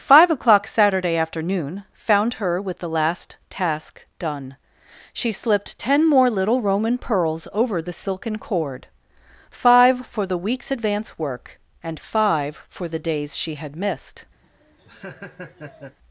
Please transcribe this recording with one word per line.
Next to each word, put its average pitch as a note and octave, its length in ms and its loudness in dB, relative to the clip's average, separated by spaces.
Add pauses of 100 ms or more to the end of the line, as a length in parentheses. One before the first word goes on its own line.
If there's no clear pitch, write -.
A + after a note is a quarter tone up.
Five D#4+ 300 8
o'clock A3+ 340 4
Saturday F#3+ 500 2
afternoon E3 680 -2 (100)
found G#3+ 400 0
her F3+ 260 -2
with G3 200 -6
the E3+ 100 -6
last D#3+ 460 -2 (140)
task - 560 -4 (120)
done. C#3 380 -6 (560)
She - 220 -4
slipped - 480 -2
ten D4 280 2
more C4 220 6
little G#3+ 320 0
Roman G#3+ 380 0
pearls E3 560 -2
over G#3+ 260 0
the E3 140 -8
silken G#3 420 -6
cord; D#3 520 -4 (640)
five B3 540 4
for G3+ 220 -4
the F3+ 100 -2
week's A3+ 360 -4
advance G#3+ 440 -4
work, - 440 -8 (200)
and D#3+ 200 -8
five D#3+ 680 0
for F3 220 -8
the D#3+ 100 -4
days D#3 380 -4
she D#3 180 -6
had D3 220 -10
missed. F3+ 480 -6 (1900)